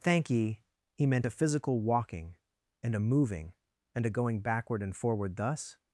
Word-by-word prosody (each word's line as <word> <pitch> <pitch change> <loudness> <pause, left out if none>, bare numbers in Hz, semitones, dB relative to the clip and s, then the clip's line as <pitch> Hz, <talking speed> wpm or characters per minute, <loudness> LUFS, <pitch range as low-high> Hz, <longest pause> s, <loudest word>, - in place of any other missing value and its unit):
Thank 170 -5 +4
ye 110 -2 +1 0.3
he 145 - +2
meant 125 -2 +3
a - - 0
physical 140 -2 +1
walking, 105 -7 -1 0.5
and 115 -2 -1
a - - -1
moving, 105 - +2 0.4
and 120 -1 -1
a - - +2
going 115 -1 0
backward 115 0 -1
and 95 -1 -5
forward 100 -6 -1
thus? 145 +6 -3
115 Hz, 170 wpm, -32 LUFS, 105-125 Hz, 0.5 s, Thank